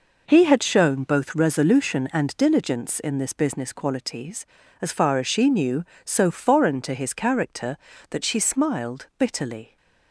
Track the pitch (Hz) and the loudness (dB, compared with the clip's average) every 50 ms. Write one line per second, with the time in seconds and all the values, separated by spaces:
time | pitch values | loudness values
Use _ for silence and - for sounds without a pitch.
0 | _ _ _ _ _ - 285 339 359 311 285 240 - - - 214 175 147 135 135 | _ _ _ _ _ 6 6 6 8 6 4 2 2 2 4 4 4 4 2 0
1 | 135 - 147 143 131 - - 156 160 160 - - 143 160 233 277 - - - 139 | 0 0 0 0 0 -2 0 2 2 2 4 2 4 4 4 4 2 0 -2 -2
2 | 131 - - 160 143 139 - - 269 311 311 254 - - 135 120 - - - - | -2 -2 -2 -2 -2 -2 0 0 2 2 2 2 0 -2 -4 -4 -4 -6 -8 -6
3 | - 156 139 135 135 127 - - 156 139 - 139 131 - - - - 143 131 131 | -4 -4 -4 -4 -4 -6 -2 -2 -2 -2 -2 -6 -8 -8 -10 -6 -4 -4 -4 -4
4 | _ - - 117 123 160 220 - - _ _ _ _ _ _ _ - - - - | _ -10 -10 -10 -12 -10 -12 -14 -14 _ _ _ _ _ _ _ -8 -8 -2 0
5 | 175 147 135 - 127 - - - 247 285 269 202 139 127 123 151 170 _ - - | 2 2 2 0 -2 -2 0 2 2 2 2 2 0 0 -2 -4 -6 _ -18 -20
6 | _ - - - 196 175 - - - - 269 311 285 175 139 127 - - 131 120 | _ -4 0 2 2 0 0 -2 2 2 4 4 4 2 0 -2 -6 -6 -6 -6
7 | 135 127 - - - 240 269 240 175 - _ - - 123 139 _ _ - - - | -6 -8 -6 -4 -4 -2 -2 -2 -4 -6 _ -8 -8 -8 -8 _ _ -20 -20 -20
8 | - _ - 147 - - - 220 - - - 269 302 311 233 143 117 120 123 131 | -16 _ -8 -6 -6 -4 -2 -2 -2 -2 0 0 -2 0 -2 -4 -4 -6 -8 -12
9 | - _ _ _ 269 - - - 143 120 117 110 113 _ _ _ _ _ _ _ | -16 _ _ _ -4 -2 -2 -6 -6 -6 -8 -12 -16 _ _ _ _ _ _ _
10 | _ _ | _ _